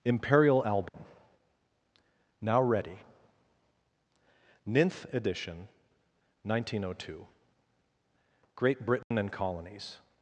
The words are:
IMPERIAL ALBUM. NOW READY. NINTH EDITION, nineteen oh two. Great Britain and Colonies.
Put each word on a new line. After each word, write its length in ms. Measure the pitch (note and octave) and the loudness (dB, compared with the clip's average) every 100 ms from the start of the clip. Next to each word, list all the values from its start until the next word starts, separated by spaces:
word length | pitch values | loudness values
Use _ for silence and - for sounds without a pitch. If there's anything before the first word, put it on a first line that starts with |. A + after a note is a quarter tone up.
IMPERIAL 600 | A#2+ A#2+ - C#3+ D3+ C3 | 0 0 4 6 6 4
ALBUM. 360 | A2 G2+ F2+ - - - _ _ _ _ _ _ _ _ _ _ _ _ | 2 0 -2 -14 -20 -20 _ _ _ _ _ _ _ _ _ _ _ _
NOW 200 | A2 A#2+ | 0 2
READY. 360 | B2+ G#2+ E2+ F#2 - - _ _ _ _ _ _ _ _ _ _ _ _ _ _ | 4 2 -2 -14 -20 -20 _ _ _ _ _ _ _ _ _ _ _ _ _ _
NINTH 420 | - B2+ F3+ - - | 0 2 2 0 -6
EDITION, 560 | B2+ G#2+ F2+ - E2+ G2 _ _ _ _ _ _ _ | -2 -2 -4 -8 -12 -16 _ _ _ _ _ _ _
nineteen 400 | G#2 A2+ A2 A2 | -4 -2 -2 -4
oh 100 | F#2+ | -4
two. 320 | F2+ - D#2+ F#2+ _ _ _ _ _ _ _ _ _ _ _ _ | -8 -12 -14 -18 _ _ _ _ _ _ _ _ _ _ _ _
Great 320 | - B2 C3+ A2+ | 0 0 2 0
Britain 320 | B2 - A2+ | 0 0 -2
and 140 | G2+ | -2
Colonies. 680 | - F#2+ F2 E2+ G2+ - - _ _ | -4 -4 -4 -12 -14 -16 -18 _ _